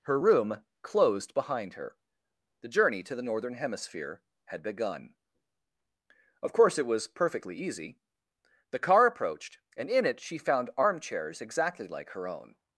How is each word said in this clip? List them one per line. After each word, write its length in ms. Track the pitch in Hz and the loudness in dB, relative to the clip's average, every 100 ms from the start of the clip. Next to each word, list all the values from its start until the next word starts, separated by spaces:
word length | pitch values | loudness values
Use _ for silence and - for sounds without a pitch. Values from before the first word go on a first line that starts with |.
Her 160 | - 139 | 0 4
room 460 | 196 165 107 107 _ _ | 6 6 4 -6 _ _
closed 520 | - 208 147 98 - | -2 4 4 4 -2
behind 400 | 139 131 127 98 | -4 -2 -6 -6
her: 240 | 80 69 _ _ _ _ _ _ _ | -10 -12 _ _ _ _ _ _ _
the 80 | 117 | -2
journey 340 | 151 202 98 | 2 2 0
to 140 | 90 123 | -6 -6
the 100 | 123 | -4
northern 280 | 110 120 | -4 -4
hemisphere 680 | 123 139 101 - 85 71 87 _ _ | -6 -6 -6 -10 -10 -10 -12 _ _
had 180 | - 87 | -14 -10
begun. 520 | 104 101 107 78 60 _ _ _ _ _ _ _ _ _ _ _ _ _ | -8 -6 -6 -6 -14 _ _ _ _ _ _ _ _ _ _ _ _ _
Of 120 | - | -2
course 260 | - 214 156 | 6 6 6
it 80 | 120 | -2
was 220 | 113 - | -2 -4
perfectly 480 | - - 113 90 87 | -4 -2 -2 -8 -8
easy. 420 | 95 92 78 - _ _ _ _ _ _ _ | -8 -8 -12 -16 _ _ _ _ _ _ _
The 80 | 127 | -6
car 280 | - 196 247 | 4 6 6
approached 520 | - 92 78 - - _ | 2 -4 -4 -14 -20 _
and 160 | - 147 | -10 0
in 140 | 254 | 2
it 160 | 175 120 | 2 -2
she 160 | - 160 | -8 -6
found 340 | - 131 120 - | 0 0 0 2
armchairs 640 | 135 170 - 92 78 82 | 2 2 -6 -6 -6 -10
exactly 480 | 113 165 165 175 95 | -6 -2 -2 -4 -10
like 220 | 76 73 | -10 -10
her 180 | 95 90 | -10 -8
own. 260 | 80 57 _ _ | -10 -14 _ _